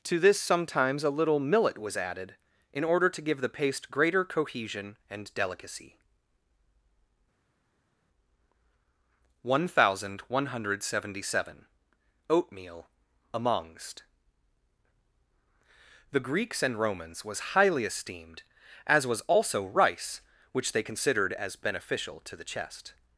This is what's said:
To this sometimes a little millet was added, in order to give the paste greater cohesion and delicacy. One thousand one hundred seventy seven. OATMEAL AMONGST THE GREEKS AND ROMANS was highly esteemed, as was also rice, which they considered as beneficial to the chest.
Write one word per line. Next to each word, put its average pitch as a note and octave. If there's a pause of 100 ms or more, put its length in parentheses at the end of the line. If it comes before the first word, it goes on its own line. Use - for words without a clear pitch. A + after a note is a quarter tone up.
To F3
this G3+
sometimes D3
a D3+
little D3+
millet D#3+
was G#2
added, F#2 (360)
in C#3+
order F3
to E3
give D3+
the B2+
paste -
greater E3
cohesion G#2+ (120)
and G2+
delicacy. - (3500)
One C3+
thousand G2+
one C3+
hundred G#2
seventy G#2
seven. E2 (640)
OATMEAL F#2 (460)
AMONGST G2 (2000)
THE C#3
GREEKS D3+
AND B2+
ROMANS F2+
was -
highly F#3
esteemed, E2+ (420)
as D3
was A#2
also E3
rice, G#2+ (300)
which -
they A2
considered G#2+
as G2
beneficial F#2+
to -
the E2
chest. - (220)